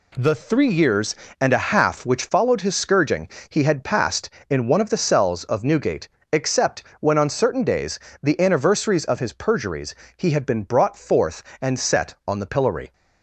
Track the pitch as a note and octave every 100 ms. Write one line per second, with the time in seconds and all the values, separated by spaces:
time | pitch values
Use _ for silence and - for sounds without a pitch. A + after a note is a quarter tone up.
0 | _ - C3 D3 - A#3 C#4+ E3 D3 G2+
1 | A2 - - - C3+ B2 - G#3 G2+ -
2 | B2 B2+ - F3+ B3 A#3+ F#3+ - - F#3+
3 | C3+ F2+ E2 - - D#3+ C#3+ C#3+ - G#3+
4 | - - - - _ C3+ A#2 E3+ G#3+ -
5 | - D3 F#2+ F2 - G#2+ B2 D#3+ G#2+ D2
6 | - _ _ D#3 - - G#3+ - - -
7 | D3+ D3+ D3 - A#3 C4 F#3 E2+ C#2+ -
8 | - - C3+ D#3 F#3+ D#3+ D3+ G3+ - F3
9 | - B2 A#2 - - A3 G2+ D2+ D2+ -
10 | - _ F3+ D3 C3 A2+ G2 A#2+ G3 -
11 | - D3+ E2 - - - C3 B2+ - G#2
12 | D2+ - - G2+ G2 C#3 C3 D#2 C2 _
13 | _ _